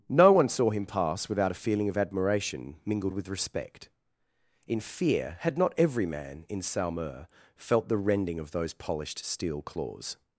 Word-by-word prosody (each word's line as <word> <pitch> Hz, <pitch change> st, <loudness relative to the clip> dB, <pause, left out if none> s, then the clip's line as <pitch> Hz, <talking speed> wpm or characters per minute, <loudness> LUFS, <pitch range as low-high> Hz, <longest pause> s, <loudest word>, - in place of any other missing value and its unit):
No 185 Hz, +3 st, +11 dB
one 165 Hz, -9 st, +7 dB
saw 110 Hz, -, +3 dB
him 105 Hz, -2 st, -2 dB
pass 90 Hz, -2 st, -1 dB
without 100 Hz, -3 st, +2 dB
a -, -, -8 dB
feeling 105 Hz, +1 st, 0 dB
of 100 Hz, -, -5 dB
admiration 95 Hz, -8 st, -1 dB
mingled 100 Hz, -2 st, -1 dB
with 95 Hz, -1 st, -6 dB
respect 95 Hz, -1 st, -5 dB, 0.8 s
in 115 Hz, -1 st, 0 dB
fear; 85 Hz, -5 st, -1 dB
had 165 Hz, 0 st, -1 dB
not 185 Hz, 0 st, +3 dB
every 150 Hz, -, +3 dB
man 75 Hz, 0 st, -8 dB
in 100 Hz, -3 st, -6 dB
Saumur 85 Hz, -7 st, -4 dB, 0.3 s
felt 115 Hz, -1 st, +1 dB
the 110 Hz, -, +2 dB
rending 100 Hz, -4 st, 0 dB
of 80 Hz, -1 st, -9 dB
those 85 Hz, -2 st, -3 dB
polished 75 Hz, -2 st, -6 dB
steel 75 Hz, -4 st, -3 dB
claws? -, -, -7 dB
95 Hz, 170 wpm, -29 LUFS, 80-105 Hz, 0.8 s, No